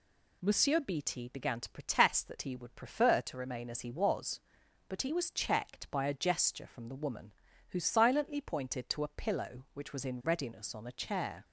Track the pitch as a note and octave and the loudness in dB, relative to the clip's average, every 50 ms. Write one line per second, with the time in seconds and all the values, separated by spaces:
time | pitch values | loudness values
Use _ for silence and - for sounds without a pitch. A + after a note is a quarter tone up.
0 | _ _ _ _ _ _ _ _ - F#3+ G#3+ - - - - - - - F3+ D3 | _ _ _ _ _ _ _ _ 2 2 4 4 4 4 4 2 2 0 -2 -2
1 | - - - B2+ A#2+ B2 - C3+ - C#3+ A#2 A#2+ - - _ - - - - - | -2 -2 -4 -4 -8 -8 -8 -4 -2 -2 -2 -2 -6 -10 _ -12 -6 -2 6 6
2 | A3 - - - - - - - - C#3 B2+ B2 A#2+ A#2 - - - - - - | 6 6 6 0 -2 -2 -10 -6 -4 -6 -4 -6 -8 -12 -12 -12 -12 -12 2 6
3 | A#3 B3+ D3+ A#2 - - - B2+ B2+ C3 B2+ A#2+ A#2+ A#2+ A#2 - - A#2+ B2 D3+ | 8 8 8 6 4 -2 -6 -6 -4 -4 -4 -4 -4 -6 -8 -6 -6 -6 -2 2
4 | G3 F#3 A2+ - - - - - _ _ _ _ _ _ _ _ _ _ F#3+ - | 2 2 2 2 -2 -6 -8 -8 _ _ _ _ _ _ _ _ _ _ -6 -4
5 | - C4+ D#4 F4 E4+ - _ - - - F#3+ C3 - - - - - - - C#3+ | -2 0 0 0 -2 -2 _ -4 2 2 2 2 2 -2 -12 -16 -12 -4 -2 0
6 | C3+ C#3+ C#3+ - - F3+ E3+ - - - - - - - - - A#2 A#2 C3+ C#3 | 0 0 -2 0 2 2 2 4 2 0 0 -4 -12 -12 -10 -10 -8 -8 -6 -2
7 | D3+ C#3 A#2 - F2 G#2 - _ _ _ - - - - - F3+ - - - A3+ | -2 -2 -4 -4 -10 -14 -18 _ _ _ -20 -20 -16 -4 -4 -2 -2 2 6 6
8 | A3+ B3 C4 D4 C#4+ - D4 D4 - - - D3 C3+ B2+ - C3 B2 _ - - | 6 8 6 4 0 0 -4 -6 -4 -2 -4 -4 -2 -2 -4 -6 -4 _ -2 -2
9 | D3 - _ - - A3+ F#3+ C3+ G#2 G#2+ - B2 C3 _ _ C#3+ C#3+ - - C3+ | -2 -4 _ -4 -2 0 0 0 -2 -6 -8 -12 -14 _ _ -10 -8 -6 -8 -4
10 | B2+ C3 B2+ B2 A#2+ D#3+ E3+ E3+ C#3 A#2 A2+ G#2+ G#2+ - - G#2+ A2 B2 - - | -4 -4 -4 -2 0 0 0 0 -2 -6 -6 -8 -10 -10 -8 -8 -8 -10 -8 -8
11 | - - G#3 F#3 D3 G#2 E2+ F2+ - _ | -6 -4 -2 -2 -2 -2 -4 -8 -14 _